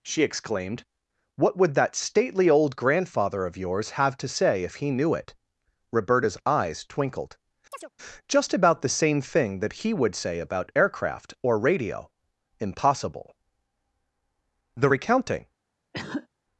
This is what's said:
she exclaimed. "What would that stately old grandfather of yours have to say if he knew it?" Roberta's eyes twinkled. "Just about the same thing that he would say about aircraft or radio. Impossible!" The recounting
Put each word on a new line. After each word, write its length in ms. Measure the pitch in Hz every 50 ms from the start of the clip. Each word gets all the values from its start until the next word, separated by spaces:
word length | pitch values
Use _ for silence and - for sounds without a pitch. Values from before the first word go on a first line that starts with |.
| _
she 200 | - - 160 147
exclaimed. 600 | - - - - - 110 95 92 95 113 123 - _ _ _ _ _ _ _ _ _ _
"What 220 | - 151 214 -
would 180 | 180 190 165 139
that 200 | 143 131 - -
stately 540 | - - - _ 208 254 - - 190 185 170
old 260 | 147 151 156 143 113
grandfather 720 | - 120 131 147 185 180 170 - 123 101 98 98 98 92
of 100 | 87 87
yours 360 | 95 92 87 92 101 110 -
have 260 | - - 139 139 131
to 100 | - -
say 360 | 127 - - 190 170 113 95 90
if 140 | 85 -
he 120 | - 143 143
knew 240 | 135 120 147 170 120
it?" 220 | 76 - - - _ _ _ _ _ _ _ _ _ _ _
Roberta's 480 | - 113 98 90 123 123 120 - - - _
eyes 400 | 127 147 139 101 85 78 - -
twinkled. 520 | _ - - 139 131 - - 69 - - _ _ _ _ _ _ _ - - - 269 _ _ - - - - _ -
"Just 240 | - 285 277 - -
about 260 | 226 180 175 160 -
the 80 | - 135
same 320 | - - 165 156 147 147
thing 400 | 135 - - 170 127 101 95 92
that 240 | 101 113 - - -
he 80 | 220
would 240 | 226 170 123 104 85
say 240 | - - 98 85 85
about 320 | 82 - 95 92 90 - _
aircraft 600 | 143 190 196 - - 101 82 62 60 - - - _
or 160 | - 123 113 107
radio. 520 | 104 143 190 180 117 90 62 52 - _ _ _ _ _ _ _ _ _ _ _
Impossible!" 760 | 110 98 87 - - 139 135 - - 92 71 60 - - _ _ _ _ _ _ _ _ _ _ _ _ _ _ _ _ _ _ _ _ _ _ _ _ _ _ _ _ _
The 140 | 117 135
recounting 640 | 139 135 131 - - 240 262 226 - 95 67 - _ _ _ _ _ _ _ _ _ _ - - - - - - _ _ _ _ _ _